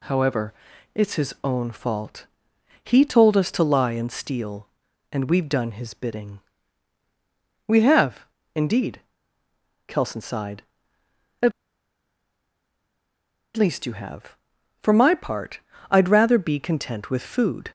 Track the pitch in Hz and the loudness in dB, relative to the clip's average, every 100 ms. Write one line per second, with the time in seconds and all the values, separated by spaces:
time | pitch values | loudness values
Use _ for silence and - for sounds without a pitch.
0 | - 135 131 120 107 _ - - _ - | -4 0 0 -2 -6 _ -20 -20 _ -4
1 | 214 - 135 - 139 127 120 - 123 107 | -2 -2 -4 -4 -4 -4 -4 -6 -6 -4
2 | 107 - - _ _ _ _ _ - 247 | -8 -14 -20 _ _ _ _ _ 2 2
3 | 285 240 220 196 185 - 156 139 123 117 | 4 6 6 6 0 0 2 2 2 -2
4 | 120 - - 127 107 101 - _ _ _ | -6 -8 -6 -6 -6 -10 -16 _ _ _
5 | _ 143 131 180 151 139 117 104 117 - | _ -6 0 0 0 -2 -2 -6 -12 -8
6 | 120 110 104 101 _ _ _ _ _ _ | -8 -8 -12 -16 _ _ _ _ _ _
7 | _ _ _ _ _ _ - 220 226 302 | _ _ _ _ _ _ 2 4 6 4
8 | 135 - _ _ _ 160 151 233 175 - | 2 -4 _ _ _ -4 0 0 -2 -8
9 | _ _ _ _ _ _ _ _ - - | _ _ _ _ _ _ _ _ -6 -4
10 | 123 117 - 117 101 101 _ _ _ _ | -4 -6 -8 -8 -6 -10 _ _ _ _
11 | _ _ _ _ 240 - _ _ _ _ | _ _ _ _ -2 -2 _ _ _ _
12 | _ _ _ _ _ _ _ _ _ _ | _ _ _ _ _ _ _ _ _ _
13 | _ _ _ _ _ 220 196 - 123 101 | _ _ _ _ _ 0 0 0 -10 -10
14 | 98 - - _ _ _ _ _ - 214 | -12 -14 -18 _ _ _ _ _ 2 4
15 | 269 359 - 107 - - _ - - 190 | 4 2 -4 -8 -8 -16 _ -20 2 2
16 | 180 208 226 240 165 147 - 156 - 110 | 6 4 4 2 2 -4 -2 -4 -4 -8
17 | - 127 - - 214 107 - | -4 -6 -4 -2 -2 -2 -10